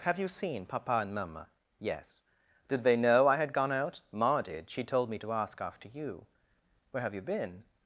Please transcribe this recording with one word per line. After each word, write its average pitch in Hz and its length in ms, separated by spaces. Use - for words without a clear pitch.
"Have 175 160
you 190 100
seen 147 380
papa 120 380
and 98 100
mamma?" 80 340
"Yes." 87 440
"Did 131 160
they 120 120
know 120 320
I 139 100
had 147 160
gone 139 180
out?" 139 300
"Ma 120 300
did. 82 280
She - 140
told 123 260
me 107 100
to 107 120
ask 107 300
after 90 260
you. 123 380
Where 123 120
have 104 100
you 98 80
been?" 104 420